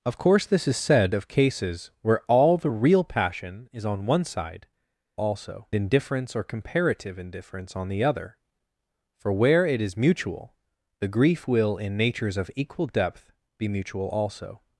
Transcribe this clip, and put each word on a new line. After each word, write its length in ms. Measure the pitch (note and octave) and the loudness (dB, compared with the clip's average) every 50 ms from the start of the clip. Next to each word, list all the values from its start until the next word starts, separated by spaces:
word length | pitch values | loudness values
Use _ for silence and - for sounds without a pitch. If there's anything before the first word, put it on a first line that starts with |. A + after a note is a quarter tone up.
| _ | _
Of 140 | B2 A#2+ | -6 -6
course 300 | - - F3+ G3 G#3 - | 2 4 4 6 6 4
this 200 | - G3+ F3 - | 2 0 2 2
is 100 | D3 B2+ | 0 -2
said 360 | - - - D3+ B2 G2 F#2 G2+ | -2 2 4 4 4 4 2 0
of 140 | G2+ - | -4 -6
cases 640 | _ - C#3+ C3+ C3 - - - F2+ F2 E2+ - - _ _ | _ 2 2 2 2 2 -2 -6 -6 -6 -8 -12 -18 _ _
where 200 | - A2 A2+ - | 0 0 0 0
all 360 | _ - A#2+ B2 C#3 E3 F3 | _ 4 4 6 6 6 4
the 140 | E3+ - D3+ | 2 0 -2
real 320 | A2+ G#2+ A#2 D3 F#3+ F#3 E3+ | -2 2 4 4 4 4 2
passion 680 | - - A2+ F#2+ F2+ F2+ - - F2+ F#2 G#2+ B2+ _ | 0 -2 -2 -2 -2 -4 -8 -12 -12 -14 -14 -18 _
is 140 | - A#2 G#2 | -12 -6 -4
on 220 | G#2+ G#2 G2 G2 | -4 -4 -2 0
one 160 | G#2+ C#3+ F3 F3 | 0 0 0 0
side, 420 | - - - E2 E2 E2+ - - _ _ _ _ _ _ _ _ _ _ | -2 -6 -6 -8 -8 -12 -16 -20 _ _ _ _ _ _ _ _ _ _
also 500 | - G#2 G#2+ G#2 - - - F#2+ G2 G#2 _ - | -4 -2 -2 -2 -4 -8 -14 -14 -14 -8 _ -2
indifference 600 | G#2+ G2+ F#2+ C3 C3+ - - C#3 C3 B2+ - - | -2 2 2 2 2 2 0 -6 -6 -6 -6 -6
or 80 | A#2 G2+ | -8 -6
comparative 760 | - - A2+ - - - E3+ F3+ D#3+ G#2 _ - G2+ F#2 | -6 -8 -10 -10 -4 -2 0 0 0 -2 _ -6 -12 -12
indifference 560 | F#2 F2+ F2+ F2 F2+ - - - F#2+ F#2 F#2 - | -10 -12 -12 -12 -14 -14 -12 -12 -12 -12 -10 -8
on 140 | F#2 F#2 | -8 -6
the 160 | F#2+ F#2+ G2 A#2 | -4 -2 0 0
other; 340 | D3 C#3+ - - - _ _ _ _ _ _ _ _ _ _ _ _ _ _ _ _ _ | 0 0 -2 -8 -12 _ _ _ _ _ _ _ _ _ _ _ _ _ _ _ _ _
for 160 | _ _ G#2 | _ _ -2
where 340 | G2 G2 A#2 C3+ D#3+ E3+ F#3 | 2 2 4 4 4 4 4
it 140 | E3 C3+ A2+ | 2 0 -2
is 160 | G#2+ G2+ F#2 | -2 -4 -2
mutual, 640 | G#2+ B2 D#3+ F#3 - - G2 E2 - - - _ _ _ _ _ _ _ _ _ _ | 2 4 4 4 2 -2 -8 -8 -8 -12 -18 _ _ _ _ _ _ _ _ _ _
the 80 | G2+ | -8
grief 400 | G2 G2 A2+ C3+ D#3+ F3 - - | -2 2 2 4 4 2 0 -2
will 300 | - B2 A2+ G#2+ G#2 G#2 | 0 2 2 2 2 0
in 180 | - G#2+ G2 G2+ | -2 -4 -4 0
natures 400 | G#2 A2 A#2+ A#2+ - A#2 G#2 F#2+ | 0 0 0 0 -2 -4 -4 -2
of 160 | G2+ F#2 - - | -4 -6 -6 -6
equal 340 | C3+ C#3+ _ - - E3+ | -8 -8 _ -4 -6 -6
depth 440 | C3 - A2+ F#2 F2 - - _ _ _ _ _ _ _ | -2 0 0 0 0 -4 -8 _ _ _ _ _ _ _
be 120 | _ G#2+ G#2 | _ -4 -4
mutual 400 | G2+ G2 F#2+ - - F#2+ F#2+ - | -2 -4 -6 -6 -6 -6 -6 -2
also. 500 | - G#2+ G#2 G2+ - - G2 F#2 G#2 - _ _ _ | -2 -2 -4 -4 -6 -10 -14 -14 -14 -18 _ _ _